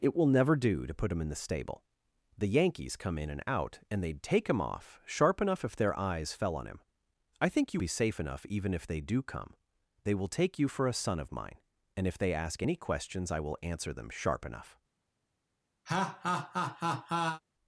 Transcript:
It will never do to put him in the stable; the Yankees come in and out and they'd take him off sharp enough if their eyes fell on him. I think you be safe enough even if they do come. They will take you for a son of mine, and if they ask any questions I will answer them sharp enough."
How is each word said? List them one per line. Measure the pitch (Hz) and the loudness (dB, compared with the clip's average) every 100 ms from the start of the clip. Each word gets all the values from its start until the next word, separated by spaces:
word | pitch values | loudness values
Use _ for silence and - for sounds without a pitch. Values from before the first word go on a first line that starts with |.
It | 139 | 2
will | 160 151 | 6 8
never | 131 131 | 8 8
do | 156 123 78 64 | 6 6 2 -2
to | |
put | - 107 | -2 0
him | 85 | 0
in | 78 | 0
the | |
stable; | 73 - 78 - - _ _ _ _ _ | -4 -4 -4 -4 -10 _ _ _ _ _
the | - 101 | -4 2
Yankees | 120 180 - 127 | 4 4 0 -8
come | - 101 80 | -4 -2 -2
in | 76 | -2
and | 73 | -4
out | - 123 64 - _ | -2 -2 -2 -8 _
and | 104 | -2
they'd | 85 73 | -2 -4
take | - 196 208 | 0 0 2
him | 127 | 0
off | 64 50 - - | 0 -4 -12 -20
sharp | - - 156 190 | -12 2 4 4
enough | 202 190 | 0 0
if | 117 | -4
their | - 104 | 0 0
eyes | 82 95 82 76 | 2 -2 -2 -4
fell | - 98 | -2 -2
on | 76 | -2
him. | 53 50 _ _ _ _ _ _ | -8 -14 _ _ _ _ _ _
I | 170 | 0
think | - 277 | 2 0
you | 190 | 0
be | 85 | -2
safe | - 113 101 | 2 0 0
enough | 76 67 - | -6 -6 -6
even | 104 98 | -2 0
if | 87 | -2
they | - 80 | -2 -6
do | 73 120 | 0 0
come. | - 62 50 - _ _ _ _ | 0 -8 -10 -18 _ _ _ _
They | 104 | -2
will | 101 95 | 0 0
take | - 180 - | 0 0 2
you | 139 | 0
for | - 127 | 2 0
a | 117 | 0
son | - 85 | -2 -2
of | 71 | -4
mine, | 64 50 - _ _ _ - | -8 -10 -14 _ _ _ -2
and | |
if | 92 - | -2 0
they | 95 | 0
ask | 80 82 - | 0 -2 -2
any | 135 175 | -2 -2
questions | - 76 - 95 90 | -2 -4 -2 -6 -2
I | 80 | -2
will | 76 76 | -2 -4
answer | 85 85 - | -4 -4 -6
them | 62 53 | -8 -10
sharp | - - 65 69 | -4 -2 -2 -4
enough." | 57 - - _ _ _ _ _ _ _ _ _ _ - 175 190 - 175 170 - 185 156 - 170 131 - 170 165 160 _ _ | -12 -14 -20 _ _ _ _ _ _ _ _ _ _ -2 0 0 -2 0 0 -2 -4 -4 -2 -2 -2 -2 0 0 -2 _ _